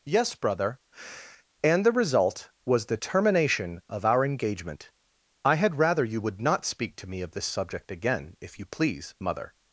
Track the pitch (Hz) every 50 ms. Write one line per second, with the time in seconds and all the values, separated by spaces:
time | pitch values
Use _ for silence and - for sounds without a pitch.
0 | _ 143 160 220 240 - - _ - 110 98 87 98 104 127 _ _ _ _ -
1 | - - - - - - - _ _ _ _ _ - 160 165 185 202 233 233 247
2 | 233 160 127 110 92 98 - - - - _ _ _ 127 127 117 110 - 117 107
3 | - - - 190 208 214 190 175 156 131 - - 95 87 85 87 _ - 110 104
4 | 92 110 120 127 135 139 143 127 120 107 104 90 85 82 76 - - - _ _
5 | _ _ _ _ _ _ _ _ - 135 156 151 196 214 160 139 156 165 175 156
6 | 127 110 110 113 101 110 98 95 113 147 175 - - - - - 120 104 - -
7 | - 92 95 92 90 85 - 95 - - - 104 95 - - 85 _ - 95 82
8 | 95 120 127 82 71 78 - _ - 87 - - - _ - - 160 151 92 69
9 | - - - _ 92 90 82 - - - _ _ _ _